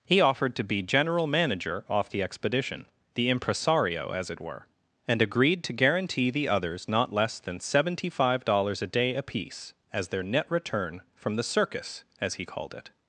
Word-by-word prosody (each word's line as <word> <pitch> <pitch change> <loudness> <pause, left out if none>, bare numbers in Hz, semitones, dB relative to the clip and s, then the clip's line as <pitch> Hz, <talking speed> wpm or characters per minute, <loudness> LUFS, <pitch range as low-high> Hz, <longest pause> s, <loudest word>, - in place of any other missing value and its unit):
He 185 +2 +6
offered 135 -1 +3
to - - -1
be 100 0 -1
general 155 - +3
manager 150 - 0
off 100 -1 0
the 100 -1 -2
expedition, 90 -1 -3 0.3
the 120 +1 +2
impresario 125 - +1
as 95 -1 -4
it - - -8
were, - - -11 0.4
and 120 -2 +2
agreed 130 - +4
to - - -4
guarantee 130 +1 +3
the 145 +2 -1
others 90 -5 -1
not 110 0 +1
less 110 +3 +1
than 90 -1 -8
seventy 175 - +1
five 130 -5 +1
dollars 100 -1 +1
a 105 - -2
day 125 +5 +1
apiece 140 -1 -7 0.2
as - - -2
their 95 - -3
net 95 - 0
return 105 - -3
from 105 - -4
the 120 - -1
"circus," 120 - -1 0.2
as - - -1
he - - -6
called - - -9
it. - - -15
120 Hz, 185 wpm, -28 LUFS, 100-140 Hz, 0.4 s, He